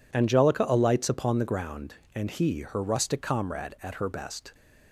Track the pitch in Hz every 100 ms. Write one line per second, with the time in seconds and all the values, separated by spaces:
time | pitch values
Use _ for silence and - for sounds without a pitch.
0 | _ 123 117 127 147 147 - 120 117 123
1 | - - 120 117 113 98 82 73 71 -
2 | - 110 104 - 170 78 73 104 95 92
3 | - 139 - 123 95 76 73 - 90 -
4 | 98 82 76 - - - _ - _